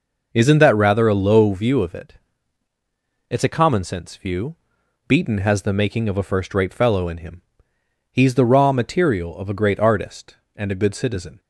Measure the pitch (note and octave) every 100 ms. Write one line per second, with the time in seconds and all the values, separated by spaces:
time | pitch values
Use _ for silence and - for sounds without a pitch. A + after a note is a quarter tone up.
0 | _ _ _ A#2 A#2+ D3+ D3 G#2+ G#2 G#2
1 | A2+ G2+ F#2+ A2 G#2+ F#2 A2+ C#3 F2 F#2
2 | - _ _ _ _ _ _ _ _ _
3 | _ _ _ A#2+ B2+ - D#3+ A2 - F#2
4 | - - F#2+ F2+ B2 - _ _ _ _
5 | _ D3 F3+ G#2 G2+ G#2 - G2 G#2 A#2
6 | A2+ G2 - F#2+ F2+ G2+ F#2 - A#2+ G2
7 | F2 E2 E2 F2 _ _ _ _ _ _
8 | _ - C3 B2+ A#2+ C3+ C#3 C3 A2+ F3
9 | F3 G2 E2+ E2 F#2+ G2+ G#2 F#2+ A2 G2+
10 | F2+ - - _ _ - G2+ F#2+ G#2 -
11 | C3 G2+ E2+ -